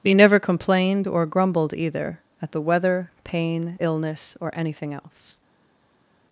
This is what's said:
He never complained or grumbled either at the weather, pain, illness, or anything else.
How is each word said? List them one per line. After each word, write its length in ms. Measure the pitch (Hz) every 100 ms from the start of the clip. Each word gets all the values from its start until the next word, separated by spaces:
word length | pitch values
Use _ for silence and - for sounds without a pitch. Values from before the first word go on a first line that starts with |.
He 120 | 196
never 240 | 190 208 202
complained 680 | - 170 - 185 185 196 190
or 200 | 170 160
grumbled 480 | 185 190 170 156
either 460 | - 165 156 151 165 _ _
at 120 | 160
the 100 | 160
weather, 480 | 151 175 185 185 180 _
pain, 560 | - 170 165 165 170 175
illness, 580 | 170 156 160 156 - -
or 140 | 160
anything 400 | - 165 151 147
else. 420 | 143 - - - - _ _ _ _ _ _ _ _ _